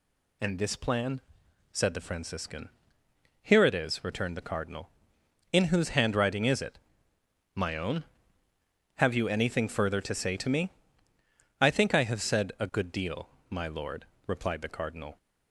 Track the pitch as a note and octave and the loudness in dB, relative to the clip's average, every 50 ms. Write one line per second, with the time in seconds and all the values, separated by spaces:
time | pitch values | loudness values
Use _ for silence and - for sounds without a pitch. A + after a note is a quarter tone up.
0 | _ _ _ _ _ _ _ _ G#2 G2+ F#2+ F2 G#2 G#2 - - - - B2 A#2 | _ _ _ _ _ _ _ _ -4 -4 -2 -2 -2 -4 -4 -6 -2 -2 0 0
1 | A#2+ C3 C3+ B2+ _ _ - _ _ _ _ _ _ _ _ - - G2 E2 F2 | 0 -2 -6 -6 _ _ -20 _ _ _ _ _ _ _ _ 0 0 0 0 -4
2 | - - F#2 E2 E2 - - D#2+ - - - D2+ - - _ _ _ _ _ _ | -8 -8 -8 -8 -8 -8 -10 -10 -10 -10 -12 -12 -12 -14 _ _ _ _ _ _
3 | _ _ _ _ _ _ _ _ _ - G3+ A3 G3 C#3+ F#2 F2 D#2+ D#2 - - | _ _ _ _ _ _ _ _ _ 6 8 8 8 6 4 0 -4 -4 -6 -6
4 | - F2+ - - G2+ F2 E2+ F2 - - F#2 E2 D#2+ D#2 D#2+ D#2+ - - _ _ | -6 -8 -4 -4 -4 -4 -4 -8 -6 -6 -6 -6 -6 -6 -10 -12 -12 -14 _ _
5 | _ _ _ _ _ _ _ _ _ _ - F3+ F#3 D#3+ F3+ F3 D#3+ - - C#3+ | _ _ _ _ _ _ _ _ _ _ 2 2 4 4 2 2 0 2 2 2
6 | A#2 A2 G2+ G#2 G2+ G2 F#2+ G2+ G#2+ B2+ C3+ - - - _ - _ _ _ _ | 2 4 4 4 2 2 2 2 2 2 2 0 -2 -8 _ -16 _ _ _ _
7 | _ _ _ _ _ _ _ _ _ _ _ F#2+ F#2 E2 D#2+ D#2 E2 G2+ C#3+ E3+ | _ _ _ _ _ _ _ _ _ _ _ -2 -2 -2 -2 -2 -2 -2 -2 -4
8 | - - _ _ _ _ _ _ _ _ _ _ _ _ _ _ _ _ _ - | -4 -8 _ _ _ _ _ _ _ _ _ _ _ _ _ _ _ _ _ 2
9 | C#3+ B2+ A#2+ B2 A2+ G2 G#2 G#2+ A#2 A#2+ - B2+ A2+ G#2 - - G#2 G2 G2+ G2 | 2 4 4 2 0 2 2 2 2 2 2 0 -2 0 2 2 2 2 2 -2
10 | - - G#2 - - G2 F#2 F#2+ - C3 C3+ D3+ F3 F#3 _ _ _ _ _ _ | -2 -4 -6 -4 -2 -4 -4 -2 -2 0 0 0 0 -4 _ _ _ _ _ _
11 | _ _ _ _ _ _ _ _ _ _ _ _ C3+ C#3+ - - G#3+ G3 - D#3+ | _ _ _ _ _ _ _ _ _ _ _ _ 4 4 6 4 2 4 4 2
12 | B2+ G#2+ A#2+ G#2 - - - A2 G#2 F#2 - - A2 F#2+ - G#2+ F#2 F2 - G2 | 2 2 -2 -4 0 0 2 2 2 0 -2 -6 -6 -2 -2 -2 -4 -2 -4 -4
13 | F#2 F2 D2 D2 - _ - _ _ _ G2 F2+ E2+ D#2+ D#2 D#2 D2 C#2 C#2 - | -4 -4 -6 -8 -10 _ -20 _ _ _ -6 -6 -6 -4 -6 -6 -6 -6 -8 -10
14 | - _ _ _ _ - F#2 - - F#2 E2+ D#2 D#2 D#2 - - D#2+ D#2 E2 E2 | -12 _ _ _ _ -6 -6 -2 -2 -4 -4 -4 -6 -10 -6 -6 -6 -6 -6 -10
15 | D#2 D2+ - _ _ _ _ _ _ _ | -14 -14 -16 _ _ _ _ _ _ _